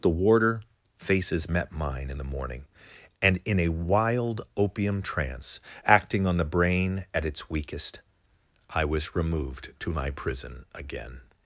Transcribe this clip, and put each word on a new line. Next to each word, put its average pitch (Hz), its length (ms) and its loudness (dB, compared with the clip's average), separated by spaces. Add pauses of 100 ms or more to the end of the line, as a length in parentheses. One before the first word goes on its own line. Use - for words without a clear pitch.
The 95 80 4
warder' 110 540 4 (340)
faces 92 520 0
met 82 220 -2
mine 67 380 -4
in 67 100 -6
the 71 60 -8
morning; 67 420 -8 (560)
and 95 220 4
in 98 160 2
a 85 80 4
wild 110 760 0 (140)
opium 101 460 0
trance, 65 580 -6 (240)
acting 98 440 4
on 87 100 4
the 87 80 2
brain 90 680 2
at 80 120 0
its - 240 -6
weakest, 76 520 -6 (680)
I 80 160 0
was 76 300 -2
removed 80 640 -2
to 85 140 -4
my 71 180 -2
prison - 540 -8 (100)
again. 62 460 -12 (240)